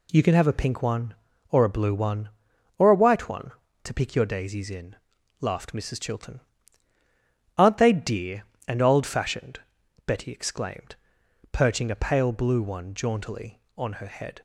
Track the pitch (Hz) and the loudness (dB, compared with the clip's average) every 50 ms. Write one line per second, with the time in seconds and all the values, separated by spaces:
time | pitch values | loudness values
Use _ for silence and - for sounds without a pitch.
0 | _ - - 156 143 175 165 170 165 151 131 - - 135 123 - - 120 117 117 | _ 4 2 4 6 6 6 6 4 4 2 0 -2 -2 -2 0 -2 -2 -2 -2
1 | 120 113 - _ _ _ _ _ _ _ - 135 120 104 98 113 107 104 101 101 | -4 -8 -12 _ _ _ _ _ _ _ 4 4 4 4 2 0 0 0 0 0
2 | 110 107 104 104 107 104 _ _ _ _ _ _ _ _ _ _ 190 208 208 180 | -2 -2 -2 -4 -8 -10 _ _ _ _ _ _ _ _ _ _ 6 6 8 8
3 | 214 240 233 - - - 98 - - 135 - _ _ _ _ _ _ - 120 - | 6 4 4 2 -2 -10 -10 -10 -10 -14 -18 _ _ _ _ _ _ -8 -4 -4
4 | 131 - - 131 113 101 107 95 92 98 101 104 98 98 95 90 85 90 95 _ | -4 -2 0 -2 0 0 -2 -6 -6 -8 -8 -8 -8 -10 -12 -12 -14 -16 -20 _
5 | _ _ _ _ _ _ _ _ - 110 92 87 - - - 110 - - 123 - | _ _ _ _ _ _ _ _ -6 -4 -4 -6 -8 -10 -10 -10 -10 -10 -10 -10
6 | - - 107 95 - - 113 131 _ _ _ _ _ _ _ _ _ _ _ _ | -8 -10 -10 -10 -12 -16 -18 -20 _ _ _ _ _ _ _ _ _ _ _ _
7 | _ _ _ _ _ _ _ _ _ _ _ - 185 220 214 - 233 240 214 156 | _ _ _ _ _ _ _ _ _ _ _ 6 6 6 6 6 6 6 6 4
8 | - - 117 95 90 90 95 104 - _ _ _ _ - 123 120 127 127 139 143 | 0 -2 -4 -2 -4 -6 -10 -12 -14 _ _ _ _ -6 0 2 4 6 4 4
9 | 131 - - 123 104 - - - - 127 - - _ _ _ _ _ _ _ _ | 2 0 -4 -4 -4 -4 -8 -10 -12 -16 -18 -20 _ _ _ _ _ _ _ _
10 | _ - - - - 127 120 _ - - - - 113 92 95 - - _ - _ | _ -6 -6 -6 -6 -14 -14 _ -10 -10 -8 -8 -8 -8 -10 -14 -18 _ -20 _
11 | _ _ _ _ _ _ _ _ _ _ - - 143 120 - - 123 113 104 - | _ _ _ _ _ _ _ _ _ _ 0 2 2 2 2 -2 -4 -4 -4 -4
12 | - - 151 135 131 123 117 107 123 123 127 120 107 98 95 90 87 95 98 - | -2 0 2 2 2 0 -2 -2 0 0 0 0 -2 -4 -6 -8 -10 -10 -8 -6
13 | - 117 110 107 101 - 101 - 107 110 _ _ _ _ _ - 131 110 98 - | -4 -4 -4 -4 -6 -8 -10 -10 -12 -14 _ _ _ _ _ -8 -8 -8 -8 -10
14 | 98 95 - - - - - - | -14 -14 -12 -12 -12 -14 -12 -14